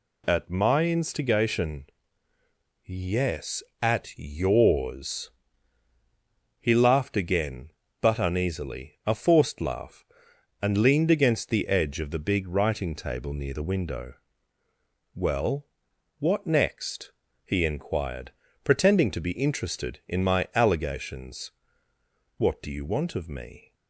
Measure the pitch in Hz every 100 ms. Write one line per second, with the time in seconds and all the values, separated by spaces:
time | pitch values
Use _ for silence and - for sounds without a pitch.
0 | _ _ - 87 - 90 107 143 170 165
1 | 160 - 131 107 113 - 82 73 69 _
2 | _ _ _ _ _ _ _ _ - 92
3 | 92 110 135 76 - - - _ 117 117
4 | - - 76 73 92 110 107 73 64 65
5 | 67 - - _ _ _ _ _ _ _
6 | _ _ _ _ _ _ 117 117 120 135
7 | 127 104 87 87 73 64 64 _ _ _
8 | 113 110 92 90 90 78 69 62 69 _
9 | - 110 - 160 135 - 73 60 - -
10 | _ _ _ _ _ _ 101 101 120 147
11 | 160 160 131 113 - 110 - 98 76 73
12 | 73 78 85 101 95 92 107 107 90 76
13 | 73 64 69 71 69 67 78 95 85 62
14 | 62 - _ _ _ _ _ _ _ _
15 | _ - 87 69 80 143 _ _ _ _
16 | _ _ 151 208 - 156 80 - - -
17 | - _ _ _ _ 95 80 73 - 76
18 | 67 62 65 _ _ _ - 139 190 202
19 | 120 87 85 87 143 139 - - 64 60
20 | - 92 92 92 - 117 117 85 73 71
21 | - 65 64 67 - _ _ _ _ _
22 | _ _ _ _ 107 - 73 71 71 113
23 | 170 - 82 67 58 - _ _